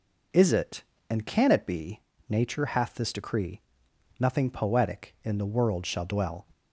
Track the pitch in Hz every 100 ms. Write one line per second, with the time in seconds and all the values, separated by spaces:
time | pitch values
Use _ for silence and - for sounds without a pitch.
0 | _ _ _ 175 185 104 - - _ _
1 | _ 110 107 - 262 151 - 85 80 110
2 | _ _ - 107 120 - 143 127 120 -
3 | 117 104 - 117 90 - _ _ _ _
4 | _ _ 127 147 127 - 104 120 101 -
5 | - _ 113 101 101 117 117 90 90 90
6 | 87 101 90 85 - _ _